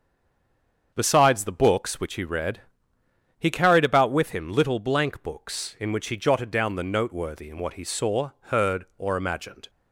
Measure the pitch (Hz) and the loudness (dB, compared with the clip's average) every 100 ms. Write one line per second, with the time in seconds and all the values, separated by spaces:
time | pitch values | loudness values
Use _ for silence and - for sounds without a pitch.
0 | _ _ _ _ _ _ _ _ _ - | _ _ _ _ _ _ _ _ _ -4
1 | - 156 135 117 101 92 131 95 - - | 2 6 6 4 -4 2 4 4 0 -6
2 | 90 - 85 82 82 117 _ _ _ _ | -6 -6 -4 -2 -4 -6 _ _ _ _
3 | _ _ _ _ 165 - 180 170 143 139 | _ _ _ _ -4 2 6 6 6 4
4 | 123 143 156 98 80 113 151 120 113 139 | 4 2 0 -4 -2 0 2 0 0 0
5 | 147 - 85 69 - - - - 107 107 | 0 -4 -12 -12 -10 -10 -10 -6 -4 -4
6 | - 110 143 110 117 110 110 95 87 104 | -4 -4 0 0 0 -2 -2 -2 -2 -2
7 | 117 87 80 76 76 80 87 - 90 - | -2 -4 -6 -8 -14 -8 -8 -8 -10 -4
8 | 113 107 143 _ - 123 98 92 - _ | -2 -2 -4 _ -4 0 2 -2 -8 _
9 | 98 92 92 82 - - - _ _ | -4 -2 -2 -6 -8 -18 -20 _ _